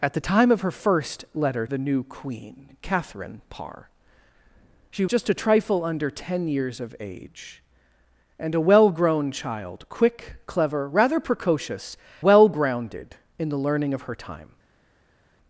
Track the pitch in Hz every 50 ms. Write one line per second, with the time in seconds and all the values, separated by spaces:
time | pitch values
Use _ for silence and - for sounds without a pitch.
0 | - 139 - 156 - - 190 214 247 247 233 185 190 180 - - - 214 185 160
1 | 131 - - - - _ _ 156 151 139 123 120 113 120 139 131 135 143 139 131
2 | 127 - - - - 139 120 110 113 107 - - - - - _ - - 190 180
3 | - - - 101 90 85 110 107 _ _ - - 78 73 - - - _ _ _
4 | _ _ _ _ _ _ _ _ _ _ _ - _ _ _ _ _ _ - -
5 | 196 175 240 233 - - 190 - - 226 220 220 214 - 208 180 165 165 160 151
6 | 151 139 131 - - - 180 180 175 160 143 139 131 127 117 - 127 113 117 -
7 | 107 98 90 - - - _ - - - - - _ _ _ _ _ _ _ _
8 | _ _ _ _ _ _ _ - - 160 160 165 156 175 202 214 220 208 170 160
9 | 175 165 160 151 143 139 127 - - 135 113 107 98 90 92 - - _ - -
10 | 233 233 233 - - - - - _ - - 180 160 143 147 147 139 143 143 196
11 | 226 262 311 320 - - 247 - - 180 160 143 - - 110 95 - - - -
12 | - - - - - 190 202 208 214 208 151 151 147 135 123 120 120 104 - -
13 | - 120 - _ _ _ _ - 165 156 143 139 135 143 147 147 147 143 135 123
14 | - - 117 - - - 82 80 78 - _ _ _ _ _ _ _ _ _ _
15 | _ _ _ _ _ _ _ _ _